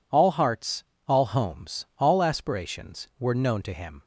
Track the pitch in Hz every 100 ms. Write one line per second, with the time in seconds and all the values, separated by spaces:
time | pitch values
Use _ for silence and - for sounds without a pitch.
0 | _ 143 185 170 139 113 - - _ _
1 | - 135 120 135 101 71 80 - - _
2 | 143 185 165 - - 104 85 - 90 -
3 | - _ 120 123 131 107 98 82 82 73